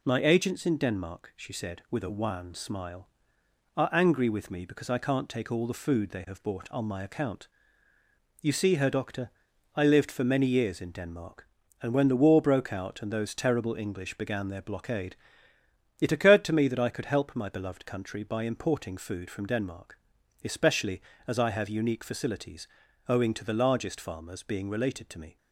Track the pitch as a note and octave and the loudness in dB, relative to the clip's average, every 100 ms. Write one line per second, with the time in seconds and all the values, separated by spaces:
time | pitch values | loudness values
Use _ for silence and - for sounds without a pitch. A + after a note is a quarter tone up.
0 | C#3+ B2+ D3+ F#3 F#3 F3 F3+ D3 C3 G2+ | 2 2 6 4 4 -2 -2 0 0 0
1 | E2+ E2+ - - - - F#2 F2 _ A#2+ | -4 -10 -16 -20 -14 -10 -10 -10 _ -6
2 | - G#2 A2 F#2 F2+ E2+ - G2 F2+ F2+ | -4 -4 -4 -4 -10 -14 -8 -8 -8 -12
3 | G2 _ _ _ _ _ _ - D3+ E3 | -18 _ _ _ _ _ _ -2 0 4
4 | F3+ C#3 A#2+ G#2 - F2+ F2+ - - B2 | 4 4 2 0 -6 -10 -10 -12 -4 -4
5 | - C3 - A#2+ A2 A#2 A#2+ A#2+ - B2 | 0 -2 -2 -8 -4 -4 -4 -4 0 2
6 | G2+ F#2+ F2+ F#2+ G#2+ F#2 - C3 G#2+ G2 | 0 -6 -10 -8 -6 -6 -8 -6 -4 -6
7 | G2 - C#3 F#2 - _ _ _ _ _ | -8 -6 -6 -6 -16 _ _ _ _ _
8 | _ _ _ _ D3+ - F#3+ E3 C3+ C3+ | _ _ _ _ -2 2 4 4 2 2
9 | B2 - B2 _ _ _ _ - D3 D3 | -2 -8 -10 _ _ _ _ 4 6 6
10 | C#3+ - B2 C3+ C3+ B2+ A2 F2 F2+ F2+ | 4 0 2 4 4 4 2 -2 -10 -8
11 | E2+ E2+ E2+ - _ _ _ _ A#2+ C3 | -10 -10 -12 -16 _ _ _ _ 0 4
12 | C3+ B2+ D3+ D#3+ D3 C3+ - G2 F#2 - | 6 8 10 8 8 4 2 -6 -6 -8
13 | G#2+ G#2+ G#2 - C3 A#2+ A2+ A#2 G#2 F#2+ | -6 -4 -4 0 2 2 0 -4 -6 -6
14 | F#2+ - A2 G#2 G2 G2 G2+ F#2+ - A2 | -10 -8 -4 -4 -4 -6 -8 -8 -4 -4
15 | F#2 - _ _ _ _ _ _ _ _ | -6 -12 _ _ _ _ _ _ _ _
16 | C#3 D#3 G3 G3+ - D#3+ C#3 B2 A#2+ - | -2 4 8 8 6 2 2 2 -2 -2
17 | A#2 C#3+ C#3+ A#2+ G2+ F#2+ F#2+ F2+ - F#2+ | -2 -2 0 -6 -6 -6 -8 -10 -12 -12
18 | F#2+ G#2 G#2 A2+ A#2 A2+ E3 D3 - F#2 | -10 -10 -6 -6 -4 -4 -2 -2 -4 -12
19 | - F#2 F2 - G2+ A#2+ F#2+ E2+ - - | -8 -8 -8 -10 -4 -2 -4 -10 -20 -20
20 | _ _ _ _ - - D#3+ - G#2 F#2 | _ _ _ _ -12 2 2 2 -4 -8
21 | - - - B2 A#2 G#2+ G2+ G#2+ A2+ A2+ | -12 -14 -6 0 0 -2 -4 -2 -2 -4
22 | - - C3+ F#2+ - E2 - _ _ _ | -6 -6 -4 -6 -10 -16 -18 _ _ _
23 | - B2 A#2 G#2+ G#2+ A2 C3 B2+ G2 - | -2 2 2 0 -4 0 2 0 -4 -8
24 | - D#2+ E2 F2+ - G2+ G2 G#2 C3 - | -10 -12 -12 -14 -6 -6 -4 -2 -4 -6
25 | - E2+ D#2 _ _ | -14 -14 -16 _ _